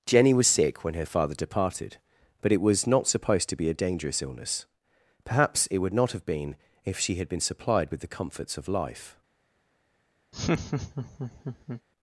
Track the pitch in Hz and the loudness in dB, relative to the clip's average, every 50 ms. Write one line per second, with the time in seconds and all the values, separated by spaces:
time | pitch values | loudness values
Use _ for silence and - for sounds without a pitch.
0 | _ - - 120 127 135 131 123 123 - - - 80 73 - - - 85 80 85 | _ 8 8 8 10 10 8 6 6 4 4 4 2 2 0 -2 -6 -4 -4 -4
1 | 78 - - 87 78 71 76 - 80 - - 107 95 90 - - - - - - | -6 -2 0 0 0 0 -2 -6 -6 -4 -2 0 0 0 -2 -6 -12 -12 -14 -20
2 | _ _ _ _ _ _ _ _ - 104 107 87 95 107 101 95 - 120 127 131 | _ _ _ _ _ _ _ _ 2 2 4 4 6 4 4 4 2 2 2 2
3 | 123 - - 110 - - 107 90 - - - 76 82 80 80 - 95 90 90 82 | 2 0 -2 -2 2 2 2 2 0 -4 -4 -2 -2 -2 0 0 -2 -2 -2 -4
4 | 73 71 67 - 69 65 64 58 - - - - - _ _ _ _ _ _ _ | -4 -6 -6 -6 -8 -8 -10 -12 -10 -8 -8 -10 -10 _ _ _ _ _ _ _
5 | _ _ _ _ _ - 113 139 147 - - - - - 98 95 92 92 95 120 | _ _ _ _ _ -2 2 2 2 2 2 -4 -2 0 0 -2 0 0 2 0
6 | 123 120 - 95 _ - 82 76 73 71 71 _ _ _ _ _ _ 98 92 - | 0 0 -2 -8 _ -4 -4 -4 -4 -8 -10 _ _ _ _ _ _ -8 -6 -4
7 | - - 95 85 92 - 92 82 - - - - - - 113 95 78 69 80 71 | -4 -4 -2 -4 -4 -4 -4 -6 -4 -6 -8 -6 -2 0 2 2 2 0 -6 -10
8 | - - - - 95 71 - - 71 - - 76 71 90 98 95 80 62 57 - | -10 -12 -8 -8 -8 -8 -8 -12 -10 -10 -10 -10 -6 -4 -4 -4 -4 -6 -10 -16
9 | - - - _ _ _ _ _ _ _ _ _ _ _ _ _ _ _ _ _ | -18 -20 -20 _ _ _ _ _ _ _ _ _ _ _ _ _ _ _ _ _
10 | _ _ _ _ _ _ - - - - 170 - - - - 127 - - - 139 | _ _ _ _ _ _ -12 -6 -2 0 0 -2 -2 -6 -6 -6 -6 -8 -10 -12
11 | 120 - - - 135 117 - - _ 139 120 _ _ - 120 110 _ _ _ _ | -12 -12 -12 -12 -12 -12 -12 -12 _ -12 -12 _ _ -12 -12 -12 _ _ _ _